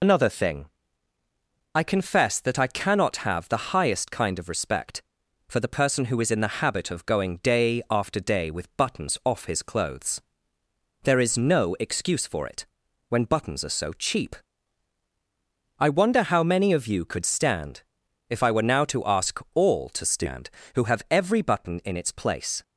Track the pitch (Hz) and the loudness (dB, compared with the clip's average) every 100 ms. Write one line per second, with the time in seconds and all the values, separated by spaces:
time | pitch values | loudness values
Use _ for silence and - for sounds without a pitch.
0 | 190 180 120 - 92 71 71 _ _ _ | 6 6 4 2 -2 -2 -12 _ _ _
1 | _ _ _ _ _ _ _ 160 165 190 | _ _ _ _ _ _ _ -2 0 -2
2 | - 196 117 - 127 127 131 - 190 202 | 2 2 2 0 -2 0 -2 0 0 2
3 | 156 - - 87 - 110 - 190 160 95 | 2 0 -2 -2 -2 -4 0 0 2 0
4 | - - 107 90 82 82 - 101 - - | -4 -2 0 0 -6 -6 -2 -4 -4 -14
5 | _ _ _ _ _ 123 120 - 143 - | _ _ _ _ _ -4 -2 0 0 0
6 | 120 123 113 110 107 - 147 98 - 87 | 0 0 2 0 0 0 -2 -2 -6 -8
7 | - 107 95 85 131 120 117 120 - 107 | 0 0 0 0 2 2 2 0 -2 -2
8 | 98 104 92 101 82 82 - - 127 - | -2 -4 0 0 0 -6 -10 -2 -2 -2
9 | 73 - 127 113 - 82 - 110 80 65 | -6 -2 -2 -2 -4 -6 -4 -4 -4 -4
10 | - - _ _ _ _ _ _ _ _ | -8 -8 _ _ _ _ _ _ _ _
11 | 135 131 120 - 131 170 90 90 113 - | 2 4 2 2 2 2 2 -2 -4 -4
12 | - 170 - 80 67 - - _ _ _ | -2 -2 -2 -6 -6 -10 -16 _ _ _
13 | _ 120 117 156 - 73 73 - 76 - | _ -2 2 0 0 -8 -6 -4 -6 -6
14 | - 214 - - _ _ _ _ _ _ | -4 -2 -4 -10 _ _ _ _ _ _
15 | _ _ _ _ _ _ _ _ 147 147 | _ _ _ _ _ _ _ _ 2 4
16 | 220 247 185 175 165 185 196 160 113 98 | 4 4 4 2 4 4 4 2 2 -2
17 | 82 90 - - 147 92 73 - _ _ | -2 -6 -4 0 0 0 -6 -14 _ _
18 | _ _ _ 117 120 110 113 135 147 123 | _ _ _ 0 2 4 2 2 0 -2
19 | 104 98 - - - 160 190 85 65 - | 0 0 0 -8 -4 2 2 2 -4 -6
20 | - - 78 64 - - - - 117 117 | -4 -2 -4 -6 -14 -20 -6 -2 0 -2
21 | - 170 180 226 - 104 - 85 - 87 | 2 0 2 0 2 -2 -2 -6 -4 -6
22 | - - 117 71 - - _ | -6 -4 -4 -2 -6 -8 _